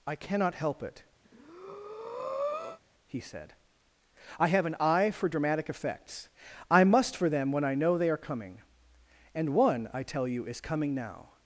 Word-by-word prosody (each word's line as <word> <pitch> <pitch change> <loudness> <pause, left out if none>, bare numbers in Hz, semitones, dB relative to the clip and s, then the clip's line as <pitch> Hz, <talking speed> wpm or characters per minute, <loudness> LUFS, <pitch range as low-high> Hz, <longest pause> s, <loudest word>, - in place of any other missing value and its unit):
"I 145 - -4
cannot 185 +2 -1
help 155 -3 -4
it," - - -12 2.0
he - - -8
said; - - -14 0.8
"I 165 - +4
have 190 0 +3
an 160 - -3
eye 170 +7 +4
for 195 -2 -2
dramatic 155 -1 -1
effects. 155 - -8 0.4
I 180 +2 +9
must 245 +6 +5
for 175 - +1
them 140 -3 0
when 145 +1 0
I 135 -1 0
know 165 +5 +2
they 170 -1 +2
are 155 0 -3
coming. 105 -10 -9 0.7
And 160 -2 -2
one, 120 -4 +3
I 130 +1 -6
tell 130 -3 -4
you, 125 -1 -4
is 120 0 -8
coming 150 -3 -3
now." 120 -5 -9
155 Hz, 160 wpm, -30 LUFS, 135-175 Hz, 2.0 s, I